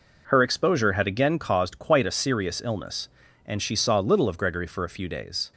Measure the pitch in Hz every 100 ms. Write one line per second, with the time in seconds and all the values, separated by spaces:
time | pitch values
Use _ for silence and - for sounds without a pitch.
0 | _ _ - 135 127 - 160 160 107 95
1 | 101 98 139 160 - 95 92 - - 151
2 | 92 - 139 120 92 - 120 104 - -
3 | - _ - _ - 104 - 107 - 104
4 | 101 196 123 82 95 87 87 - 85 -
5 | 90 76 50 - -